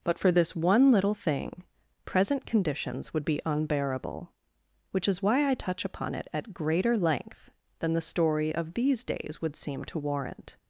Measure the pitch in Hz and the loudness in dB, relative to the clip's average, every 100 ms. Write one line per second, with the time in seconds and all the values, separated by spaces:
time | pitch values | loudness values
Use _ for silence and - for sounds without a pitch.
0 | - 170 185 175 165 165 170 214 277 220 | -2 2 4 4 2 2 4 6 8 6
1 | 196 208 - 139 - - - _ _ _ | 4 0 -2 -2 -4 -10 -20 _ _ _
2 | - 185 196 277 - 220 160 139 - 123 | -2 2 2 0 0 0 0 -2 -4 -6
3 | - 156 151 147 165 151 156 147 139 131 | -4 -4 -2 -2 0 0 0 0 0 -4
4 | - - 175 _ _ _ _ _ _ 190 | -6 -8 -12 _ _ _ _ _ _ -2
5 | 202 185 196 262 285 262 - 180 - - | -2 0 0 2 0 0 -2 -4 -6 -6
6 | 117 - - 156 226 175 156 165 220 233 | -6 -6 -6 -8 -8 -4 0 2 2 2
7 | 170 139 - - - _ _ _ 165 165 | 2 0 -4 -18 -20 _ _ _ 0 0
8 | - - 165 151 156 160 165 196 262 254 | 0 2 2 2 0 -2 -4 0 0 0
9 | - - - 160 160 - - 135 131 160 | -2 -6 -6 -4 -6 -4 -6 -6 -6 -4
10 | 143 143 123 - - - | -2 -4 -4 -10 -16 -20